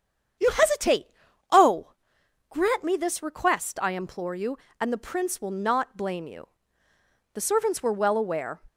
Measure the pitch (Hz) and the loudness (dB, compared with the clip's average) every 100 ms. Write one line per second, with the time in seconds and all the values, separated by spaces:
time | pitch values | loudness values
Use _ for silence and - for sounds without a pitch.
0 | _ _ _ _ 453 - 622 587 - 214 | _ _ _ _ 2 4 2 4 2 0
1 | - _ _ _ _ 359 311 165 - _ | -2 _ _ _ _ 8 8 4 -8 _
2 | _ _ _ _ _ 294 392 494 320 359 | _ _ _ _ _ 0 0 0 -2 -2
3 | 339 - 311 - 359 233 - - 196 185 | -2 -4 -8 -2 -2 0 -4 -6 -4 -4
4 | 185 - 175 180 214 269 _ _ 233 233 | -8 -8 -8 -6 -6 -8 _ _ -4 -4
5 | - 370 370 - 196 190 208 254 - 196 | -4 -4 -4 -4 -6 -4 0 -2 -2 -6
6 | 196 180 156 85 - _ _ _ _ _ | -6 -6 -10 -14 -18 _ _ _ _ _
7 | _ _ _ - - 440 440 359 240 202 | _ _ _ -8 0 0 0 -2 -4 0
8 | 202 214 208 160 127 160 - | 0 0 0 -4 -4 -10 -16